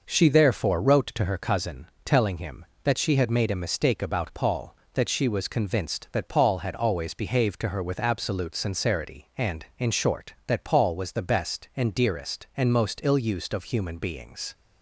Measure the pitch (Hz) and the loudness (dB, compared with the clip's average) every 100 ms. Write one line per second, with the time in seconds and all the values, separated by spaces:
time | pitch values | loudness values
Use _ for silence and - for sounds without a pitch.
0 | - - 160 147 147 - 104 85 113 143 | -4 4 6 8 6 4 0 2 4 4
1 | - - 92 95 - 98 87 67 - _ | 2 -2 -2 0 0 -2 -2 -10 -16 _
2 | - 139 107 87 82 60 - _ - 131 | 2 2 4 -2 -8 -12 -18 _ -2 0
3 | - 139 117 120 110 95 87 - 135 110 | 2 2 2 2 2 0 -4 0 0 0
4 | 90 90 82 - 117 82 - _ _ - | -2 -2 -4 -2 -2 -2 -6 _ _ -2
5 | 120 - 131 101 - 120 101 110 85 - | -2 0 0 0 -2 -2 0 -2 -2 -8
6 | - 117 - 156 123 92 98 - 117 90 | -4 -6 -2 2 2 2 -4 -2 0 0
7 | 82 - 101 123 110 - 101 98 87 92 | -4 -6 -2 2 0 0 -4 -2 -4 -2
8 | 113 117 - 95 85 - 104 92 123 90 | -2 -2 -2 -2 -4 -4 -4 -2 0 0
9 | 73 76 - - 113 80 - _ 123 - | -4 -14 -14 -4 -4 -4 -12 _ -2 2
10 | 120 - - - - 117 - 151 101 85 | 0 0 -8 -16 -4 -4 2 4 4 0
11 | 92 - 95 110 80 - - - 120 98 | -4 -4 0 0 0 -10 -10 -2 -2 2
12 | 120 80 69 - - - 127 120 107 - | 0 0 -8 -12 -10 -2 2 2 0 -2
13 | 143 139 113 92 - 98 - 117 90 82 | 0 2 2 -2 -2 -6 -2 -2 -2 -4
14 | 92 71 58 - - - _ _ | -6 -6 -12 -12 -12 -12 _ _